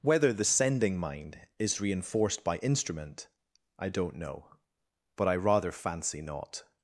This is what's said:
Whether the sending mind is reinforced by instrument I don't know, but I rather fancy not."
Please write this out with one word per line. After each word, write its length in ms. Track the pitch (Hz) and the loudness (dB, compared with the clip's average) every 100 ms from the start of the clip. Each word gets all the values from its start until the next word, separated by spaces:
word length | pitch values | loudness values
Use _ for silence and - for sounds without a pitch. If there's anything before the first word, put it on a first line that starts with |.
Whether 320 | 147 160 147 | 6 6 4
the 100 | 104 | 4
sending 540 | 104 - 131 131 107 92 | 2 4 2 4 2 2
mind 500 | 82 73 76 - - _ | -4 -6 -12 -16 -20 _
is 200 | 107 - | -4 0
reinforced 640 | 101 95 - 113 107 - | 0 -2 -2 0 0 0
by 140 | - 85 | -2 0
instrument 720 | 120 139 - 80 76 73 - _ _ _ _ - | 0 0 0 -8 -10 -14 -20 _ _ _ _ -8
I 120 | 95 | -4
don't 260 | 95 87 69 | -2 -4 -4
know, 400 | 76 - - _ _ _ _ _ _ - | -10 -10 -14 _ _ _ _ _ _ 0
but 120 | 98 | 2
I 80 | 90 | 4
rather 360 | 101 104 90 | 4 4 2
fancy 500 | - 90 85 - 73 | -4 -6 -4 -6 -8
not." 420 | 78 73 - - - _ | -8 -10 -10 -14 -16 _